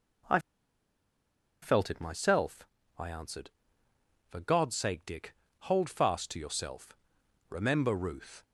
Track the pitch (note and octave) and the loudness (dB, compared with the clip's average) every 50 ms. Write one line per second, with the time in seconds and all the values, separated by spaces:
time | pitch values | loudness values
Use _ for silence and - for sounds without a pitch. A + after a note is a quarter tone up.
0 | _ _ _ _ _ - - F3+ - _ _ _ _ _ _ _ _ _ _ _ | _ _ _ _ _ 2 2 2 2 _ _ _ _ _ _ _ _ _ _ _
1 | _ _ _ _ _ _ _ _ _ _ _ _ - - C#3 G#2+ F#2+ - - - | _ _ _ _ _ _ _ _ _ _ _ _ 0 4 4 4 4 2 -6 -6
2 | E2 E2 F2 - - G3+ G3 D#3 E2 - - - - _ _ _ _ _ _ - | -6 -8 -8 -2 2 4 4 4 2 0 -6 -16 -20 _ _ _ _ _ _ -10
3 | E2+ E2+ E2+ E2 D#2+ - - C#2 C#2 - _ _ _ _ _ _ _ _ _ _ | -8 -8 -8 -8 -10 -10 -10 -12 -12 -14 _ _ _ _ _ _ _ _ _ _
4 | _ _ _ _ _ _ - F2+ E2+ - D#3+ E3+ D#3+ A#2+ - - - G#2+ F2+ D#2 | _ _ _ _ _ _ -12 -12 0 2 4 4 4 2 -2 -2 -2 -2 -2 -2
5 | _ - E2 D#2+ - - _ _ _ _ _ _ - - - F#3+ F3+ - - - | _ -10 -10 -10 -10 -16 _ _ _ _ _ _ -2 0 2 2 2 0 0 2
6 | D3 G#2+ F2 - - - - E2+ D2+ D2 - - - C#2+ C2 - - - - _ | 2 2 2 0 -4 -8 -8 -10 -8 -6 -6 -6 -6 -6 -8 -12 -16 -20 -20 _
7 | _ _ _ _ _ _ _ _ _ _ - E2+ G#2 B2 C#3+ D3+ C3+ B2 G#2+ F#2 | _ _ _ _ _ _ _ _ _ _ -6 -2 0 2 2 2 2 2 2 0
8 | F#2 F2 C#2+ C2 - - - - _ _ | -2 -4 -4 -6 -14 -18 -20 -20 _ _